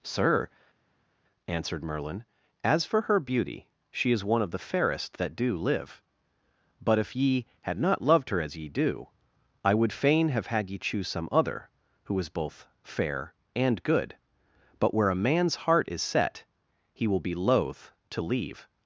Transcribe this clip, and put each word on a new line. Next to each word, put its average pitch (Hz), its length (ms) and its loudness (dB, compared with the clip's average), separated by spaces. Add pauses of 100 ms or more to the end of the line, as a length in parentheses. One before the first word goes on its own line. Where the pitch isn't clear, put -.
"Sir," 123 460 0 (1000)
answered 82 340 -4
Merlin, 78 420 -6 (380)
"as 147 220 2
for 214 180 0
her 208 180 2
beauty, 120 480 -2 (220)
she - 220 0
is 104 120 0
one 110 180 2
of 92 80 -2
the - 80 -4
fairest - 640 -2
that 80 180 -4
do 120 200 0
live; 92 460 -4 (800)
but 110 180 4
if 107 180 -2
ye 131 300 2 (160)
had 87 160 -4
not 175 240 0
loved 147 280 4
her 92 100 2
as 78 160 -6
ye 78 120 -8
do, 76 400 -2 (560)
I 98 100 6
would 110 180 4
fain 156 380 4
have 120 180 -2
had 107 220 -2
ye 95 80 -6
choose 98 300 -4
some 82 220 -4
other 113 400 0 (340)
who 98 140 0
is 87 100 -2
both - 380 -6 (160)
fair 73 520 -4 (200)
and 123 280 0
good. 131 340 -2 (640)
But - 140 2
where 104 160 4
a 92 40 2
man's 147 420 2
heart 165 320 2
is 85 140 -6
set, - 420 -2 (480)
he - 140 -4
will 98 140 2
be 85 140 -4
loath 90 580 0 (180)
to - 120 -6
leave." 95 460 -6 (180)